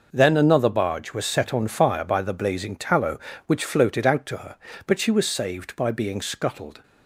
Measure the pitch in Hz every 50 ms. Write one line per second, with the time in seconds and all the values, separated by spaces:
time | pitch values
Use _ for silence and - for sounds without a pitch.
0 | _ _ - 123 135 151 160 151 151 151 165 143 123 117 98 107 92 87 82 80
1 | - - - 110 - - - 139 120 - - 120 110 107 - - 165 135 92 80
2 | 80 87 98 98 95 101 98 87 104 101 92 90 95 104 101 _ - - 180 156
3 | 107 80 76 - - - - - _ - 160 - - - - 156 127 104 - 120
4 | 113 131 147 139 - - 120 - - - - _ - - - - - - 190 -
5 | - 226 214 208 180 - - - 110 95 90 92 98 - - - 127 120 113 117
6 | 110 101 98 101 - - - _ - 127 - - 87 76 - - _ _ _ _
7 | _